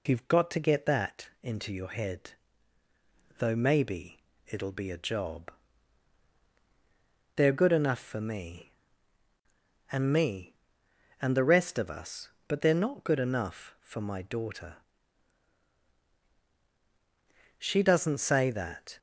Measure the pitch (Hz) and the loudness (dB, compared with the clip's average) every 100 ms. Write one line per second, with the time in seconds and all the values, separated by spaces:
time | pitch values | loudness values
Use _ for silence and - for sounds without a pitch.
0 | - 123 _ 170 170 165 151 147 - 135 | 0 -2 _ 2 4 0 2 2 2 0
1 | 98 - - _ 131 107 - 95 92 - | -2 -8 -20 _ -6 -6 -6 -8 -8 -6
2 | 101 90 - - _ _ _ _ _ _ | -6 -6 -14 -20 _ _ _ _ _ _
3 | _ _ _ - 117 113 127 151 123 90 | _ _ _ -4 -2 2 2 2 2 -4
4 | 87 - _ _ - 104 98 95 98 87 | -10 -20 _ _ -10 -6 -6 -6 -8 -6
5 | - 110 87 80 85 - _ _ _ _ | -4 -4 -4 -8 -14 -20 _ _ _ _
6 | _ _ _ _ _ _ _ _ _ _ | _ _ _ _ _ _ _ _ _ _
7 | _ _ _ - 143 135 180 165 143 123 | _ _ _ 4 4 6 4 4 2 0
8 | - 110 110 104 85 85 - _ _ _ | -4 -6 -4 -6 -8 -14 -18 _ _ _
9 | _ _ _ _ _ _ _ _ _ 135 | _ _ _ _ _ _ _ _ _ -2
10 | 135 151 151 95 90 _ _ _ _ _ | 2 2 0 -2 -12 _ _ _ _ _
11 | _ _ 131 131 131 175 175 - 90 78 | _ _ 0 2 6 4 4 -6 -6 -8
12 | 82 - - _ _ 143 160 165 220 285 | -12 -14 -16 _ _ 0 2 2 0 -4
13 | - 147 127 127 95 - - _ - 113 | -2 0 0 -2 -2 -8 -20 _ -12 -8
14 | 104 98 92 117 110 - 82 - _ _ | -6 -6 -6 -6 -6 -10 -16 -18 _ _
15 | _ _ _ _ _ _ _ _ _ _ | _ _ _ _ _ _ _ _ _ _
16 | _ _ _ _ _ _ _ _ _ _ | _ _ _ _ _ _ _ _ _ _
17 | _ _ _ _ _ _ - 196 196 170 | _ _ _ _ _ _ 0 2 6 4
18 | 160 139 - 139 131 107 85 - - - | 2 -2 2 4 2 0 -6 -10 -16 -18